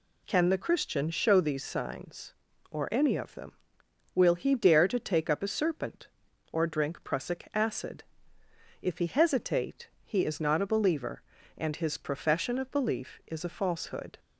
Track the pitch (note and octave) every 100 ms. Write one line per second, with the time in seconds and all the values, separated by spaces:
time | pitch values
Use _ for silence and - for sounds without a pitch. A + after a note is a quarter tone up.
0 | _ _ - F#3+ F3 F#3+ - E4+ - C#3+
1 | D#3 - - G3 D3+ C3+ - D3+ B2 B2
2 | D3 - - _ _ _ _ D#3 C#3 B3
3 | D4 D#3+ - - B1+ _ _ _ _ _
4 | _ - F3+ E3+ C4+ C4+ F#3 D#3 F#3 A#3+
5 | - E3 E3 D3 G3+ - D#4+ D#4 A#2+ -
6 | - _ _ _ _ D#3+ E3 D#3 D3+ E3+
7 | - C3+ - F3 - G#3+ A3 - - C#3+
8 | - - - - - - - - F#3 -
9 | F3 C4+ E4 B3 - C#3 B2 - - _
10 | _ G3+ D#3 D3+ D3+ D#3 G3 A3 G3+ D#3
11 | A#2 A#2+ _ - - - D#3 D3+ D#3+ -
12 | - C#3 - D#3+ - B3 C4 C#4+ A#3+ B2
13 | - - - D#3 F3 - F#3+ E3 - -
14 | - - _